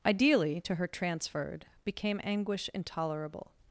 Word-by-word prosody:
Ideally 210 Hz, -, +6 dB
to 185 Hz, -2 st, -1 dB
her 180 Hz, +1 st, 0 dB
transferred, 165 Hz, -5 st, -3 dB, 0.2 s
became 205 Hz, 0 st, -1 dB
Anguish 205 Hz, -1 st, -1 dB
intolerable. 155 Hz, -4 st, -4 dB
185 Hz, 115 wpm, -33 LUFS, 160-205 Hz, 0.2 s, Ideally